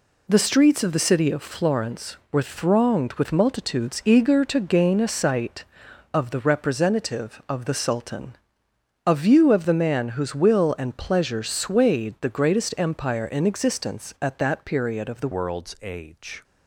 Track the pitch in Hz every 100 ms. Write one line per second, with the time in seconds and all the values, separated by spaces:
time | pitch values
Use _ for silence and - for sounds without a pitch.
0 | _ _ - 208 - 269 294 294 196 160
1 | - 170 156 139 - - 165 131 113 120
2 | - - _ 143 131 - 170 208 247 208
3 | 123 - 143 156 233 233 - 127 120 -
4 | - 233 240 277 269 277 185 175 175 190
5 | 226 - 151 127 117 - - _ - -
6 | _ 160 120 135 143 147 147 127 175 220
7 | - 117 110 - - 131 120 139 - 120
8 | - 110 127 - _ _ _ _ _ _
9 | - 151 175 294 311 202 165 165 165 139
10 | 120 117 143 139 190 214 160 - 127 -
11 | - 185 139 113 110 - - 202 254 139
12 | 110 - 131 127 147 202 - - 165 160
13 | 139 117 110 143 185 196 262 - 110 104
14 | - - 139 - 135 165 - 143 120 110
15 | 110 117 139 92 90 87 85 - 104 87
16 | 78 82 - - _ _